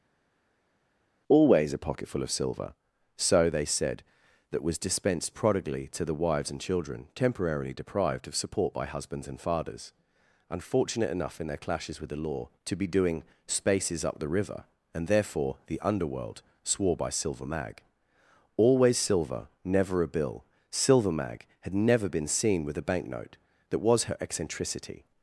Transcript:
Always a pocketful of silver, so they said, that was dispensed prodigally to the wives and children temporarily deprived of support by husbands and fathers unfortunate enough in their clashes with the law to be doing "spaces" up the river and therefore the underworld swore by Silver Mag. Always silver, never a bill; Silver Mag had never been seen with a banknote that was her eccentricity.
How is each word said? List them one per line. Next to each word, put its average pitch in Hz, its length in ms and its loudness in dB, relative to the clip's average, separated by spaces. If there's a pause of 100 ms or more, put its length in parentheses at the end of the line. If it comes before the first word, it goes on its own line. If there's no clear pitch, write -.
(1300)
Always 101 460 8
a 69 60 -6
pocketful - 420 -6
of 65 80 -6
silver, 55 460 -4 (400)
so 85 340 4
they 76 160 -2
said, 65 380 -2 (480)
that 65 100 -2
was 80 160 -2
dispensed - 560 -2
prodigally 78 540 0
to - 180 -6
the 78 80 -2
wives 76 380 0
and 69 100 -8
children 69 540 -4
temporarily 80 580 -2
deprived 69 540 -4
of 76 80 -12
support - 360 -2
by 65 140 -4
husbands 71 420 -8
and 65 140 -12
fathers 80 500 -4 (580)
unfortunate 110 600 0
enough 82 320 -4
in 80 60 -4
their 73 100 -6
clashes - 420 -6
with 73 100 -8
the 73 60 -6
law 76 320 -6 (160)
to 101 120 -4
be 95 100 -2
doing 85 380 2 (240)
"spaces" 98 580 0
up - 140 -4
the 73 100 -4
river 95 340 -4 (300)
and 82 140 -4
therefore 80 580 0
the 76 140 -6
underworld 71 640 -2 (180)
swore 90 340 0
by 65 140 -4
Silver 65 380 -4
Mag. 69 340 -6 (760)
Always 123 380 6
silver, 65 520 0 (160)
never 92 400 2
a 78 40 0
bill; 65 380 -4 (240)
Silver 117 420 4
Mag 65 360 -6 (140)
had 87 120 -8
never 107 340 4
been 78 200 -2
seen 92 360 2
with 73 140 -4
a 78 60 -4
banknote 64 540 -4 (320)
that 82 100 -2
was 110 240 4
her - 160 -4
eccentricity. - 840 -8 (180)